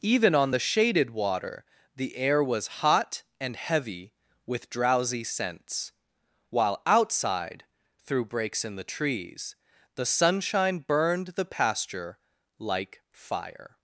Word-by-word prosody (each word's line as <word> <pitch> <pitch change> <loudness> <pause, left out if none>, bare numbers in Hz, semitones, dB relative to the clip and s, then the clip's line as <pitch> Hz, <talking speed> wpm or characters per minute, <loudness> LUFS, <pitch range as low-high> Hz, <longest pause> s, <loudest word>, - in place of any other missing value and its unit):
Even 220 -3 +5
on 140 -2 +4
the 125 -1 +1
shaded 220 - +3
water 100 -5 -4 0.3
the 130 0 -6
air 140 +3 +3
was 120 -8 -2
hot - - +3
and 130 -3 -5
heavy 110 - -3 0.3
with 125 0 -6
drowsy 125 -1 +1
scents, - - -4 0.6
while - - +1
outside, - - +2 0.3
through 130 -4 -2
breaks 110 -1 -1
in 105 -3 -8
the 95 - -8
trees, 125 - -4 0.4
the 125 - -3
sunshine 185 - +3
burned 170 +5 +2
the 185 +1 -3
pasture 95 - -2 0.4
like - - -5
fire. - - -9
130 Hz, 120 wpm, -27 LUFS, 115-170 Hz, 0.6 s, Even